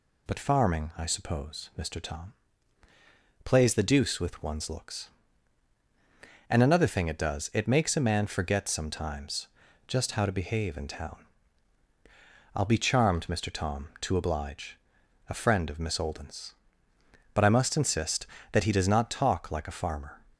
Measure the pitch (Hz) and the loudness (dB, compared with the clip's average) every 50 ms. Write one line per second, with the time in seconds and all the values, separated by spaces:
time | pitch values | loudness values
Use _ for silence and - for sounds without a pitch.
0 | _ _ _ _ _ - 101 - - - 143 139 120 95 82 80 78 78 - - | _ _ _ _ _ -8 -8 -6 0 2 4 4 4 4 2 0 -2 -6 -6 -8
1 | 82 80 - - - - 87 73 69 73 - - - - _ - 82 - - 82 | -4 -4 -4 -6 -4 -6 -6 -6 -6 -10 -12 -16 -16 -12 _ -10 -10 -8 -8 -10
2 | - - 78 80 85 98 _ _ _ _ _ _ _ _ _ _ - _ _ _ | -10 -10 -10 -10 -12 -14 _ _ _ _ _ _ _ _ _ _ -20 _ _ _
3 | _ _ _ _ _ _ _ _ - - 131 131 127 117 - - 98 98 135 143 | _ _ _ _ _ _ _ _ -2 4 6 6 6 6 4 2 2 4 4 4
4 | 117 - - - 87 82 - - - 78 76 78 - - 78 80 - - - - | 4 2 0 -2 -4 -6 -6 -6 -6 -4 -4 -4 -6 -8 -10 -10 -10 -12 -14 -14
5 | - - _ _ _ _ _ _ _ _ _ _ _ _ _ _ _ _ _ _ | -14 -16 _ _ _ _ _ _ _ _ _ _ _ _ _ _ _ _ _ _
6 | _ _ _ _ - - - - _ _ 120 117 123 135 165 175 170 - - 101 | _ _ _ _ -20 -20 -20 -20 _ _ 4 6 6 8 6 6 4 2 2 0
7 | 87 82 76 - 85 78 73 73 - - - 110 101 - 123 156 156 - - 160 | -2 -2 -2 -2 -2 -2 -2 -4 -8 -4 -4 -2 0 2 2 2 2 0 -2 0
8 | 135 110 107 104 104 101 - - 90 - 101 101 - - - - 78 78 - - | 2 2 2 2 0 0 -2 -4 0 0 0 0 0 -4 -6 -4 -6 -8 -6 -6
9 | 78 76 73 71 73 73 - - - _ _ _ _ _ _ _ _ - - 127 | -8 -8 -8 -8 -10 -8 -8 -8 -8 _ _ _ _ _ _ _ _ -2 -2 -2
10 | 127 - - 110 101 98 95 98 87 - 113 110 107 92 76 73 73 71 - - | -2 -2 -2 0 -2 0 0 -4 -4 -2 -4 -2 -2 -4 -6 -8 -10 -10 -8 -8
11 | 80 78 71 - - _ _ _ _ _ _ _ _ _ _ _ _ _ _ _ | -8 -10 -10 -14 -20 _ _ _ _ _ _ _ _ _ _ _ _ _ _ _
12 | _ - - - - - - - _ _ - - 98 98 113 107 - - - 127 | _ -20 -20 -20 -20 -20 -20 -20 _ _ -2 -2 2 2 2 2 2 2 2 4
13 | 117 101 87 82 - - 85 - - - - - - 76 71 69 69 - - - | 4 4 2 0 -2 -4 -6 -6 -6 -8 -6 -6 -6 -4 -4 -6 -10 -12 -12 -12
14 | - - 95 90 85 90 80 73 73 71 69 - - - - _ _ _ _ _ | -4 -2 -2 0 0 0 -2 -2 -4 -8 -10 -14 -16 -18 -18 _ _ _ _ _
15 | _ _ _ _ _ - 95 - - 120 110 95 82 73 73 78 82 80 - - | _ _ _ _ _ -10 -10 -2 2 2 2 2 0 -4 -4 -6 -4 -4 -2 -2
16 | 82 78 73 - 71 71 - - - - _ _ _ _ _ _ _ _ _ _ | -4 -4 -6 -8 -14 -14 -14 -16 -16 -16 _ _ _ _ _ _ _ _ _ _
17 | _ _ - _ _ _ _ 104 104 104 110 127 127 - - 156 139 - - 80 | _ _ -20 _ _ _ _ 4 6 6 6 6 2 2 0 0 0 0 0 -2
18 | 78 - - - - - - - - - - 107 87 107 104 - 90 95 104 113 | -2 -2 -4 -6 -6 -10 -18 -20 -20 0 0 2 2 4 2 4 4 6 4 4
19 | 117 - - - 139 127 95 82 - - 82 78 - - - - - 85 78 76 | 2 0 -2 0 2 2 2 0 -2 -6 -6 -6 -6 -8 -8 -6 -4 -4 -4 -6
20 | 71 71 - - _ - _ | -8 -12 -16 -20 _ -20 _